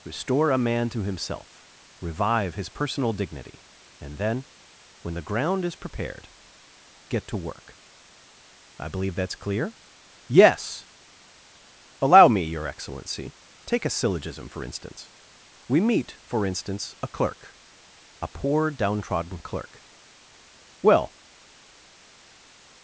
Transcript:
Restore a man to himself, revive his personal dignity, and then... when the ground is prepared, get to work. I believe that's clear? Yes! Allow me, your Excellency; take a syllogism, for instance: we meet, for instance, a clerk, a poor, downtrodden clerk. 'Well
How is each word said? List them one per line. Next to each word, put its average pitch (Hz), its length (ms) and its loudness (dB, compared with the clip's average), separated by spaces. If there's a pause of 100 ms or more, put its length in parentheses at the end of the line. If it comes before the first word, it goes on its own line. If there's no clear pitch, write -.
Restore 135 460 0
a 131 80 4
man 120 320 2
to 113 140 -4
himself, - 640 -8 (300)
revive 98 560 0
his 92 140 -6
personal 135 440 -2
dignity, 82 520 -8 (340)
and 71 180 -10
then... 113 280 -2 (580)
when 85 100 -6
the 85 80 -4
ground 143 420 -2
is 175 120 -4
prepared, - 540 -8 (800)
get 113 180 -2
to 113 100 -6
work. - 400 -10 (1000)
I 76 80 -8
believe 92 260 -4
that's 92 220 -4
clear? 117 400 -4 (520)
Yes! - 600 6 (1120)
Allow 165 280 10
me, 101 140 4
your 80 220 -4
Excellency; 69 680 -10 (320)
take 233 180 -2
a 139 60 0
syllogism, 78 580 -2
for 73 160 -10
instance: - 480 -12 (560)
we 147 140 2
meet, 214 420 0
for 104 240 0
instance, - 560 -6
a - 60 -6
clerk, - 480 -4 (680)
a - 60 -6
poor, 151 420 0
downtrodden 98 680 -2
clerk. - 440 -10 (960)
'Well 175 320 4 (1700)